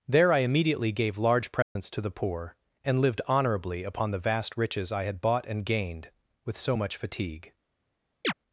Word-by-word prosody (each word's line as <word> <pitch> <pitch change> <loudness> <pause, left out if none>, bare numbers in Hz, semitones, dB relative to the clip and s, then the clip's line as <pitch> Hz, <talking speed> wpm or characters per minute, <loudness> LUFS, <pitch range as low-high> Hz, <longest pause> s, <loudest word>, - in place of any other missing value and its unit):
There 165 +6 +7
I - - +6
immediately 135 -3 +3
gave 105 -1 -1
large 115 +1 +3
presents 100 -2 -2
to - - -4
the 105 -1 -4
poor, 85 -2 -5 0.3
and 135 -2 +2
lived 130 -5 +3
honorably 105 -10 +1
upon 100 +3 -3
the 100 - -2
vast 110 +4 -1
riches 105 -5 -1
I 100 -2 -1
had 100 -2 -5
bought 120 +2 +2
and 105 -2 -5
gained 95 -8 -2 0.3
with - - -5
so - - +3
much - - -2
fatigue. 80 -2 -6
110 Hz, 175 wpm, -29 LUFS, 95-125 Hz, 0.3 s, There